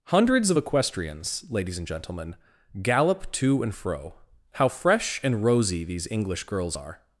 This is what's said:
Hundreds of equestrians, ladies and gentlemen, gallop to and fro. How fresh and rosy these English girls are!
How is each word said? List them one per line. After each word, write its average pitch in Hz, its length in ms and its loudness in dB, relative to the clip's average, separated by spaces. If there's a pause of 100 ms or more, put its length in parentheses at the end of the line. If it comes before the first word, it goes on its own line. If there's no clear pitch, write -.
Hundreds 233 440 4
of 165 100 4
equestrians, 90 920 -2
ladies 92 260 -2
and 85 100 -6
gentlemen, 82 500 -8 (440)
gallop 147 520 2
to 131 300 2
and 110 120 -4
fro. 80 400 -6 (380)
How 131 160 2
fresh - 540 0
and 120 200 0
rosy 104 420 2
these 87 260 -6
English 98 340 -2
girls 90 320 -4
are! 73 320 -12 (140)